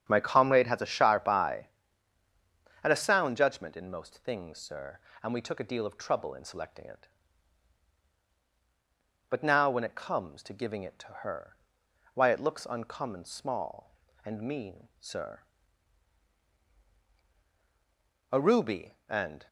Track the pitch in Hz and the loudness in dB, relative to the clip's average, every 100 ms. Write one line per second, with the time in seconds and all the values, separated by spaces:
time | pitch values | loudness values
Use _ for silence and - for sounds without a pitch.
0 | - 104 - 135 131 131 117 120 107 - | 4 2 6 4 8 6 6 0 -2 4
1 | 117 104 - 101 80 53 - _ _ _ | 4 6 2 2 2 -4 -10 _ _ _
2 | _ _ _ _ _ _ _ _ 143 147 | _ _ _ _ _ _ _ _ 2 2
3 | - 196 151 120 139 - 82 82 92 87 | 4 4 4 4 2 2 -12 -10 -10 -10
4 | - - - 110 85 78 - 73 69 90 | -12 -14 -8 -8 -10 -14 -12 -12 -12 -16
5 | _ - 110 120 - 170 120 120 104 - | _ -10 -6 -6 -6 -8 -6 -4 -6 -8
6 | - 123 78 65 69 90 80 - - - | -2 -2 -2 -12 -14 -12 -12 -14 -18 -20
7 | _ _ _ _ _ _ _ _ _ _ | _ _ _ _ _ _ _ _ _ _
8 | _ _ _ _ _ _ _ _ _ _ | _ _ _ _ _ _ _ _ _ _
9 | _ _ _ 123 151 143 143 123 113 - | _ _ _ -2 4 4 4 2 -2 -8
10 | - 156 87 73 - 101 117 104 90 _ | -4 -4 -4 -16 -16 -8 -6 -6 -8 _
11 | - - 107 82 - _ _ _ _ _ | -20 -12 -8 -10 -12 _ _ _ _ _
12 | _ - 127 113 143 - - 120 113 - | _ 2 4 4 0 -4 -8 -8 -8 -8
13 | 131 92 87 - 139 117 82 - _ _ | -8 -8 -12 -10 -6 -4 -6 -12 _ _
14 | _ _ 107 107 117 147 101 90 - _ | _ _ -10 -8 -6 -8 -10 -16 -20 _
15 | - 95 69 52 _ _ _ _ _ _ | -12 -10 -10 -14 _ _ _ _ _ _
16 | _ _ _ _ _ _ _ _ _ _ | _ _ _ _ _ _ _ _ _ _
17 | _ _ _ _ _ _ _ _ _ _ | _ _ _ _ _ _ _ _ _ _
18 | _ _ _ 135 156 240 120 92 82 _ | _ _ _ 2 4 4 2 -4 -6 _
19 | _ 107 87 73 - | _ -2 -2 -8 -18